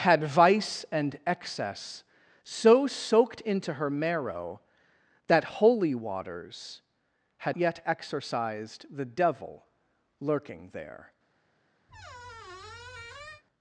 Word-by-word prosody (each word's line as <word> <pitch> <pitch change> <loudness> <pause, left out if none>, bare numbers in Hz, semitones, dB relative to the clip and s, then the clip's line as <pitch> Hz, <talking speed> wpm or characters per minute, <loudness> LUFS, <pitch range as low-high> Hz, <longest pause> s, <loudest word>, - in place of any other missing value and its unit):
Had 165 -4 +5
vice 175 +6 +4
and 145 -2 -3
excess 175 0 -6 0.4
so 240 +5 +5
soaked 240 -2 +2
into 195 -5 -3
her 150 -1 -4
marrow 145 - -4 0.7
that - - +5
holy 210 - +3
waters 110 -6 -10 0.6
had - - -4
yet 170 -1 -1
exorcised 115 -9 -6
the 140 -2 -8
devil 160 +7 -3 0.5
lurking 145 0 -5
there? - - -15
165 Hz, 85 wpm, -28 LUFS, 140-190 Hz, 0.7 s, Had